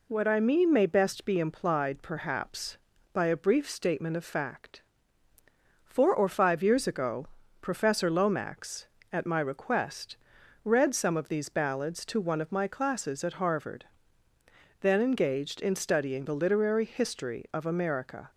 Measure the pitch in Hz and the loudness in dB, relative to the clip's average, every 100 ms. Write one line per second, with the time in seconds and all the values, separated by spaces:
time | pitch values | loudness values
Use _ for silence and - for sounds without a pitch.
0 | _ 214 214 214 226 311 359 269 190 196 | _ -2 2 4 4 4 6 6 4 4
1 | 196 - - 185 160 - 185 156 139 135 | 2 -2 -2 0 0 -2 0 0 0 -4
2 | - 156 165 131 - - - - _ _ | -8 -8 -4 -4 -6 -10 -12 -12 _ _
3 | _ 196 170 165 190 277 - - 180 156 | _ 0 0 2 4 2 0 -4 -2 -2
4 | 165 165 - 160 135 - - - _ _ | -2 -6 -4 -6 -6 -10 -20 -20 _ _
5 | _ _ _ _ _ _ _ _ _ - | _ _ _ _ _ _ _ _ _ 2
6 | 302 392 196 - 180 170 196 254 196 - | 4 4 0 4 2 4 2 2 0 -4
7 | 127 113 156 - _ _ - 175 220 208 | -4 -4 -10 -20 _ _ -8 0 0 2
8 | 180 160 208 160 101 - - - - _ | 0 2 2 0 -4 -10 -14 -14 -16 _
9 | _ 180 170 160 139 139 - 233 131 - | _ -6 -2 -2 -2 -6 -2 -2 -2 -8
10 | - - _ - - _ 208 233 294 247 | -16 -18 _ -20 -20 _ 0 4 4 2
11 | 190 165 147 156 139 165 147 135 147 170 | 0 -2 -2 -4 -2 -2 -2 -2 -6 -8
12 | - 226 170 156 156 196 196 - 277 247 | -4 -2 -2 -2 -2 -2 -2 -2 -2 -2
13 | - 139 175 - 180 156 - - - _ | -6 -4 -6 -2 -2 -2 -4 -12 -18 _
14 | _ _ _ _ _ _ _ _ 196 196 | _ _ _ _ _ _ _ _ 2 4
15 | 254 254 156 135 143 - 196 190 - 160 | 2 2 2 0 -4 -4 -2 -2 0 0
16 | 139 131 139 147 175 208 214 220 220 - | 0 -4 -4 -2 2 2 2 0 -2 -2
17 | 226 - 127 117 - 156 160 175 175 135 | -4 -2 -6 -8 -6 -6 -4 -2 -2 -2
18 | - 113 - | -6 -14 -16